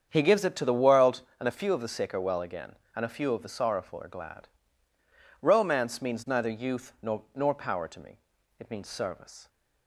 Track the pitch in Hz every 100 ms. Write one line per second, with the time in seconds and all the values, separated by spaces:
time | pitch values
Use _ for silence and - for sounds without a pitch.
0 | _ 160 147 202 185 - 127 123 135 135
1 | 127 120 - _ 127 - 202 165 117 -
2 | 98 98 92 90 90 87 57 - _ -
3 | 127 - 143 113 101 - 117 98 - -
4 | 82 92 80 - - _ _ _ _ _
5 | _ _ - _ 143 220 190 139 117 -
6 | 131 113 123 127 117 110 127 127 - _
7 | 110 107 - 135 143 143 123 92 80 92
8 | 71 - _ _ _ _ 113 107 98 -
9 | 101 82 - - - _ _ _